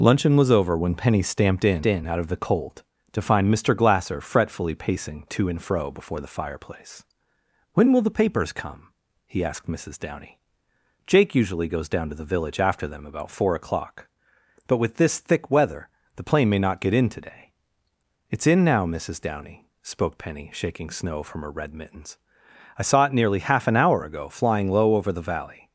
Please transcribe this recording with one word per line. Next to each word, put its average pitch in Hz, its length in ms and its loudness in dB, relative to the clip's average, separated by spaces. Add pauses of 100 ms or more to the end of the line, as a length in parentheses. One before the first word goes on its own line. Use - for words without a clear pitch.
Luncheon 139 340 4
was 139 140 6
over 95 260 4
when 85 200 0
Penny 110 260 2
stamped 95 420 0
in 90 220 2
in 92 200 0
out 82 140 -4
of 85 80 -4
the 90 100 -4
cold - 460 -4 (280)
to 104 120 -4
find 101 260 4
Mister 110 240 2
Glasser 101 480 2
fretfully 90 540 -2
pacing 78 540 -6
to 98 200 -2
and 85 100 -4
fro 82 300 -4
before 76 320 -10
the 71 140 -16
fireplace. - 680 -12 (720)
"When 247 180 6
will 254 120 4
the 214 80 0
papers 117 420 0
come?" 73 400 -14 (320)
he - 180 -4
asked 78 240 -6
Missus 87 300 -10
Downey. 76 420 -14 (680)
"Jake 190 260 4
usually 92 340 0
goes 80 220 -4
down 82 220 -2
to 71 40 -8
the 78 160 -10
village 80 280 -2
after 92 280 0
them 73 200 -14
about 76 240 -12
four 95 240 0
o'clock. - 540 -8 (580)
But 127 100 0
with 113 200 -4
this 165 200 2
thick - 320 -2
weather, 110 400 0 (280)
the 104 60 -12
plane 135 280 2
may 101 80 2
not 95 220 0
get 95 120 0
in 123 160 2
today." - 440 -14 (760)
"It's - 160 -6
in 175 180 6
now, 123 220 4
Missus 82 340 -6
Downey," 78 520 -12 (100)
spoke - 380 -4
Penny, 73 340 -12
shaking - 380 -8
snow 78 320 -6
from - 180 -12
her 76 100 -10
red 76 220 -10
mittens. - 460 -18 (580)
"I - 60 -6
saw 139 220 4
it 139 80 -2
nearly 110 260 2
half 131 280 0
an 113 80 2
hour 120 300 4
ago, 76 240 -10
flying 107 400 0
low 107 280 4
over 101 140 -2
the 85 140 -8
valley." 80 500 -8